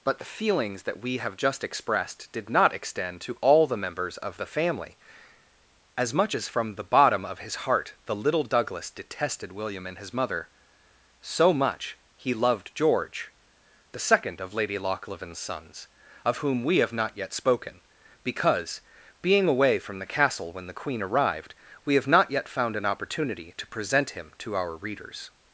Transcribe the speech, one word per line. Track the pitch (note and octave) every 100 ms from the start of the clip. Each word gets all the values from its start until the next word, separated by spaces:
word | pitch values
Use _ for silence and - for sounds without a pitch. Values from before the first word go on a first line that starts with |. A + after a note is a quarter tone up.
But | - B2+
the |
feelings | - - G#3+ F3+ G#2+ F#2+
that | - -
we | B2 B2+
have | A#2 F#2+
just | C3+ -
expressed | - - - G#2 F2+ - -
did | A2+ G#2
not | D3 F#3
extend | - - - F2+ F2+
to | - A#2+
all | C3 D#3 D3+
the | A2
members | F#2+ F2 F2+ -
of | G2+ -
the | G2
family: | D3+ E3+ C3 D#2 - - - - _ _ _ _ _ _
as | - B2
much | C#3+ G#3+
as | B2 -
from | B2 A2 G2+
the | G2
bottom | C3 C#3 G2+ F#2
of | F#2
his | A2+ - -
heart | A#2 - - -
the | G#2
little | B2 D#3+
Douglas | A#2+ B2 A2+ F2+ -
detested | - - - C#3+ - F#2
William | F#2+ G#2+ G2 F#2
and | F2+
his | G2+
mother, | B2 B2 E2+ D#2+ _ _ _ _ _ _ _
so | - - F3
much | D3 C3+ E2+ - - _ _
he | C3+
loved | A2+ B2 A2 -
George, | - D#3 A2 E2 - - _ _ _ _ _ _
the | -
second | - A3 G#2+ F2
of | F#2+
Lady | G#2+ G#2 G2+
Lochleven's | F#2+ F#2 - G2 F2 E2
sons, | - E2 D#2+ - - _ - -
of | A#2+ A#2+
whom | C#3+ B2+
we | B2+ F3
have | A2+
not | F#2 A2 G2+
yet | F#2+
spoken, | - C3 B2 - - _ _ - -
because, | B2+ - E3+ G2+ E2+ - _ - - _
being | F3 G3+ F#3
away | B2+ C3+ G#2+
from | - G2
the | F#2+
castle | - C#3+ - E2+
when | F2 F2+
the | F2+
queen | D3+ A#2+
arrived, | F#2+ B2 B2+ D#2 - - - -
we | - C#3
have | A#2+
not | E3+ E3+
yet | C#3 -
found | - A#2+ G#2+
an | G2+
opportunity | G2 G2+ - C#3+ F2 E2 -
to | -
present | A2+ G2+ C#3 C#3
him | - D#2+ -
to | A2+ G2
our | F2+ E2
readers. | G#2 G2 - - - _ _